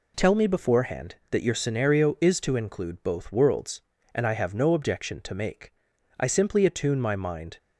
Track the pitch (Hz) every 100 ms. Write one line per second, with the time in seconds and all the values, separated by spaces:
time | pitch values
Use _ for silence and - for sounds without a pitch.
0 | _ - 185 214 214 185 - 120 123 65
1 | 82 - _ 117 117 113 120 113 139 147
2 | 151 - 170 180 - 127 107 - 87 87
3 | 98 87 - 101 139 67 - - _ _
4 | _ - 113 110 92 107 151 170 135 90
5 | - 76 - 95 107 - - _ _ _
6 | _ - 131 - 196 208 185 - 143 139
7 | 113 98 92 82 82 - _